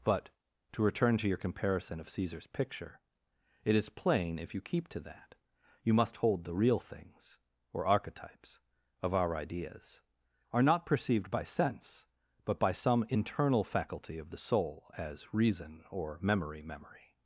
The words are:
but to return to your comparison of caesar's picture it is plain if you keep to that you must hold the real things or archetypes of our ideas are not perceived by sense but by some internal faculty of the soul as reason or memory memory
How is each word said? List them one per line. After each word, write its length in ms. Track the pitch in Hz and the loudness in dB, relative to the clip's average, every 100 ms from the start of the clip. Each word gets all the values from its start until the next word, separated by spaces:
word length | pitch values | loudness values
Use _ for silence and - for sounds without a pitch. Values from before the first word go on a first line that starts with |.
but 260 | - 92 - _ _ _ _ | 2 0 -2 _ _ _ _
to 120 | - | 2
return 340 | 107 - 120 113 | 2 4 4 4
to 100 | 107 | 2
your 100 | 92 | 0
comparison 600 | 92 - 98 92 - 80 | -4 -2 0 0 -2 -12
of 100 | 82 | -8
caesar's 380 | - 90 82 - | -6 -4 -6 -10
picture 540 | - 131 - 82 - _ _ _ _ _ _ | -6 -6 -6 -14 -16 _ _ _ _ _ _
it 100 | 113 | 2
is 140 | 107 - | 2 2
plain 500 | - 180 127 85 82 | -2 2 2 0 -4
if 160 | 82 | -6
you 60 | 101 | -8
keep 260 | - 170 165 | -2 -4 -4
to 100 | 85 | -10
that 340 | 78 - - _ _ _ _ _ | -10 -18 -20 _ _ _ _ _
you 100 | 113 | 2
must 240 | 110 113 - | 4 2 2
hold 280 | 117 95 | 0 2
the 100 | 85 | -2
real 240 | 87 117 113 | 2 2 2
things 580 | - - - _ - - _ _ _ | -2 -18 -18 _ -20 -20 _ _ _
or 120 | - | -4
archetypes 760 | 85 101 - - - _ - - _ _ _ _ | 2 2 2 -14 -18 _ -20 -20 _ _ _ _
of 120 | 92 | 0
our 220 | 92 87 | 0 0
ideas 680 | 78 76 87 82 - - - _ _ _ _ _ | -2 -6 -6 -8 -12 -20 -20 _ _ _ _ _
are 120 | 117 | 2
not 220 | 139 170 | 4 2
perceived 440 | - 143 - 113 92 | 2 0 2 0 0
by 140 | - | -4
sense 640 | - - 151 - - - _ _ _ _ | -2 0 0 -2 -16 -20 _ _ _ _
but 140 | - 98 | -4 2
by 120 | 98 | 2
some 340 | 92 131 120 110 | 2 2 2 2
internal 540 | 110 101 - 143 123 | -2 -2 0 2 2
faculty 540 | 120 98 80 82 - 80 | 2 -2 -4 -10 -8 -10
of 140 | 78 | -10
the 60 | 87 | -12
soul 520 | - 113 80 73 - - | 0 0 0 -8 -14 -10
as 360 | 78 71 - | -8 -10 -6
reason 500 | 107 113 90 80 80 - | 2 2 2 -8 -16 -10
or 260 | 95 78 76 | -6 -6 -2
memory 400 | 92 104 78 78 | 0 0 -2 -10
memory 540 | 78 73 - - _ _ | -12 -12 -14 -20 _ _